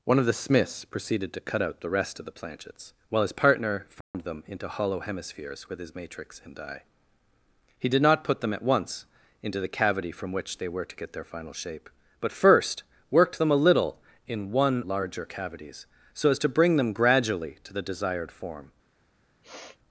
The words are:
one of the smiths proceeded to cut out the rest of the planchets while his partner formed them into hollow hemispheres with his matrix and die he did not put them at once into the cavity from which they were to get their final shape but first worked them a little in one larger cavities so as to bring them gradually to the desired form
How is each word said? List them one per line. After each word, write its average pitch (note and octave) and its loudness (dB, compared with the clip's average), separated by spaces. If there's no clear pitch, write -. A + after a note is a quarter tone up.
one B2+ 4
of C3 4
the A#2 4
smiths - 2
proceeded G2 -4
to F#2 -8
cut G#2+ -4
out E2+ -4
the E2+ -6
rest F#2+ 0
of - -12
the - -12
planchets - -16
while A2 2
his G2+ 0
partner A2+ 0
formed - -14
them D#2 -8
into G2 -10
hollow G2 -2
hemispheres E2 -10
with F2 -8
his E2 -12
matrix - -14
and C#2+ -20
die C#2+ -12
he - -2
did C3 4
not D3+ 6
put - 0
them A2 -2
at G2+ -4
once A#2 0
into G2 -4
the F#2+ -4
cavity F#2+ 0
from F#2 -10
which F#2+ -6
they F#2 -6
were F2 -6
to - -16
get - -12
their D#2+ -8
final D#2+ -12
shape - -10
but A2+ -2
first - 6
worked F3 4
them D#3 4
a D3 6
little C#3 4
in G#2 -6
one C3 2
larger F#2+ -4
cavities E2 -10
so - 2
as C3+ 2
to D3 0
bring E3 6
them A#2+ 2
gradually A2 2
to - -18
the G2 -4
desired F2+ -4
form D2 -12